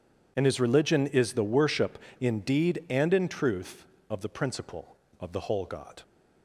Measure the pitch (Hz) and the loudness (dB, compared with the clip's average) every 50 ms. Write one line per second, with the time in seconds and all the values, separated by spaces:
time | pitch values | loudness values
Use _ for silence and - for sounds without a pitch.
0 | _ _ _ _ _ _ _ 131 139 135 120 - 127 117 127 147 156 - 170 143 | _ _ _ _ _ _ _ 2 2 2 4 2 2 4 4 4 4 4 2 2
1 | 139 143 143 131 123 98 - 120 104 104 113 139 151 143 - - 104 92 - - | 2 2 2 2 2 2 0 -2 0 2 4 2 2 2 2 0 -2 -2 -2 -14
2 | - - - _ 131 123 113 107 95 - 135 147 165 175 160 160 - - 127 131 | -20 -20 -10 _ -2 0 0 0 0 0 0 2 2 0 0 -2 -6 -2 0 0
3 | 151 170 190 190 185 170 - - 156 131 101 90 92 - - - - - _ _ | 2 2 2 2 0 -2 -4 -2 0 0 0 -2 -8 -12 -16 -20 -20 -20 _ _
4 | _ _ 107 98 104 104 _ - 151 131 - - 98 - - 82 - - - _ | _ _ -8 -6 -6 -10 _ -4 -4 -4 -4 -8 -12 -12 -12 -14 -14 -16 -20 _
5 | _ _ _ _ 90 85 85 98 - - 113 98 92 - - 76 - - - - | _ _ _ _ -14 -8 -8 -8 -2 -2 -2 -2 -2 -6 -10 -12 -12 -18 -20 -20
6 | - _ _ _ _ _ _ _ | -20 _ _ _ _ _ _ _